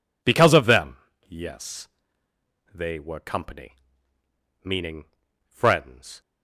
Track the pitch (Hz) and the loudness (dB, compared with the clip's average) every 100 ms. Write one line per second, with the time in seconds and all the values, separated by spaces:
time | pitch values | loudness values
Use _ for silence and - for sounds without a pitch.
0 | _ _ - 120 165 156 113 110 78 - | _ _ -2 6 8 6 6 2 2 -18
1 | _ _ _ 82 85 - - - - _ | _ _ _ -14 -14 -14 -16 -16 -18 _
2 | _ _ _ _ _ _ _ 87 85 80 | _ _ _ _ _ _ _ -10 -8 -8
3 | 73 78 - 95 - - - _ _ _ | -10 -14 -8 -10 -10 -18 -20 _ _ _
4 | _ _ _ _ _ _ 95 92 85 78 | _ _ _ _ _ _ -6 -6 -6 -12
5 | - _ _ _ _ _ 120 87 65 64 | -20 _ _ _ _ _ 2 2 -4 -20
6 | - - _ _ | -20 -20 _ _